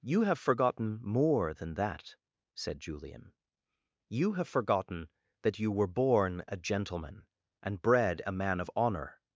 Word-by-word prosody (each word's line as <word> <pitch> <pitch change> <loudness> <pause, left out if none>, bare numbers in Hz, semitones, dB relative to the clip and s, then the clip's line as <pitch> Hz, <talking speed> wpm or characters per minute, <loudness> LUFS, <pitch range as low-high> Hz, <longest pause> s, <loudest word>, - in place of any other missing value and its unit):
"You 185 - +3
have 185 -6 +2
forgotten 120 -4 +1
more 125 - +2
than 80 0 -9
that," - - -4 0.4
said - - -6
Julian. 75 -6 -12 0.8
"You 170 - +1
have 180 -3 -2
forgotten 95 - -1 0.3
that 110 -1 +1
you 110 0 0
were 105 0 +2
born 95 -4 +2
a 100 - -6
gentleman 90 -4 -5 0.3
and 95 -2 -6
bred 115 -7 +4
a 100 - -2
man 95 -1 -1
of 90 - -5
honor. 105 - -1
100 Hz, 150 wpm, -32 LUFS, 90-125 Hz, 0.8 s, bred